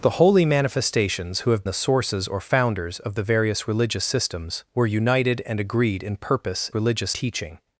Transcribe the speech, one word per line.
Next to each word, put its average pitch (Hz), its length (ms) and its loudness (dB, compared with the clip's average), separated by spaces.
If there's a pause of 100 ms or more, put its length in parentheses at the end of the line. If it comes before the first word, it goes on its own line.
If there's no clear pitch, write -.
The - 160 2
holy 185 280 6
manifestations 120 960 0
who 123 100 2
have 107 140 2
the 95 80 -4
sources 117 520 0
or 98 140 -6
founders 104 600 0
of 104 160 -8
the 107 80 -2
various 110 440 0
religious 110 380 0
systems 85 580 -4 (100)
were 123 120 2
united 120 600 2
and 107 140 -4
agreed 104 420 0
in 101 140 -4
purpose - 580 -4
religious 107 380 -2
teaching. 87 460 -6 (220)